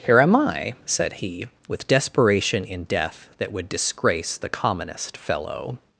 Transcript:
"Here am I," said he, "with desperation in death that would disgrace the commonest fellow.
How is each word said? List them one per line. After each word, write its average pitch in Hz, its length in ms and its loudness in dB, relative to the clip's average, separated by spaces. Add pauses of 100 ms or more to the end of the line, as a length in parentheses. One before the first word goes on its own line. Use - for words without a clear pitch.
"Here 120 160 6
am 165 160 6
I," 117 380 -2 (120)
said - 280 -2
he, 87 340 -8 (200)
"with - 200 -8
desperation 110 760 4
in 90 240 -8
death 82 420 -4 (120)
that 98 120 -4
would 92 180 -6
disgrace - 680 -2
the - 120 -8
commonest 85 680 -4
fellow. 76 640 -6 (220)